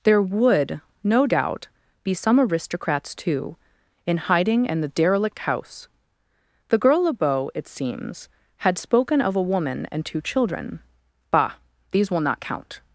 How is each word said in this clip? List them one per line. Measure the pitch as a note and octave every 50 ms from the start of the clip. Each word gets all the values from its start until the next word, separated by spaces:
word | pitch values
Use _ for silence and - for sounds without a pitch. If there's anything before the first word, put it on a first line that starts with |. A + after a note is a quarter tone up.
| _
There | A3 G#3+ G#3
would, | G3 F#3 G3 G#3+ A#3+ B3+ G3+ D3+ C#3 C3+ D#3 D3+ _ _ _ _ -
no | G3+ A3 B3 C#4
doubt, | A3 E3+ C#3+ C3 - - - - - _ _ _ _ _ _ _
be | G3 F#3+
some | - - A3 A#3 C4+
aristocrats, | C4+ G#3 E3 E3 - - - - - - D3+ C#3+ - - -
too, | - - F3 D3 C3 - - E3 _ _ _ _ _ _ _ _ _ _
in | E3+ E3+
hiding | E3 - - F#3 E3+ F#3 G#3+ A3+ A#3+ B3
in | - D#3+ E3
the | D#3
derelict | C#3+ - - D#3+ F3+ G3 G3 G#3+ G#3+ _ -
house | - D#3 C3 - - - - - - _ _ _ _ _ _ _ _ _ _ _ _ _ _ _ _ _
the | A#3+
girl | A3 - B3+ D4 F4 F4+
Lebeau, | E4+ C4 - D#3+ C#3+ C3+ C3+ C3+ - -
it | D3+ D3
seems, | - - - C#3 B2 G2+ - - A1 - - - _ _ _ _ _ _ _
had | - F#3+ F3+
spoken | - - _ - A#3 C4 - D#4 C#4+
of | A#3 G3 F#3+
a | G3
woman | F#3 F3+ F#3+ F#3 D#3+ C3+ B2+ C#3 - -
and | - D#3 D#3
two | - - D#3
children. | - - - C4+ B3 F#3+ E3 A#2 D2 - - E3 _ _ _ _ _ _ _ _ _ _
Bah! | - D#3 C3+ - - _ _ _ _ _ _ _
These | - G3 G#3 F#3+
will | F3+ E3
not | D3+ C#3+ A#2 _
count. | - - C3 F2+ - _ - - _ _